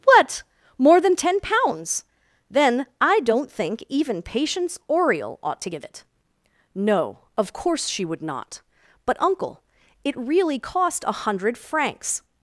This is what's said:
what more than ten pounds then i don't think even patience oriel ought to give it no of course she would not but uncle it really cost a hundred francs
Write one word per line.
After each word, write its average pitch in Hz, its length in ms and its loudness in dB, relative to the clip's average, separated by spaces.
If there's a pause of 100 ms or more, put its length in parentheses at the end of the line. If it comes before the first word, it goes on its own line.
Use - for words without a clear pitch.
what 466 380 6 (380)
more 302 200 8
than 370 160 4
ten 359 240 0
pounds 330 640 -2 (440)
then 262 380 2 (120)
i 370 200 4
don't 240 320 0
think 190 360 -6
even 262 360 -2
patience 320 640 -4
oriel 214 560 0
ought 151 180 -6
to - 100 -10
give 165 200 -10
it - 180 -20 (720)
no 190 460 0 (180)
of 208 160 -2
course - 340 -4
she - 160 -6
would 160 180 -6
not 147 400 -10 (440)
but - 160 -2
uncle 359 400 -2 (420)
it 277 140 -4
really 294 400 0
cost - 480 -2
a 214 60 -2
hundred 208 460 -4
francs - 680 -6 (180)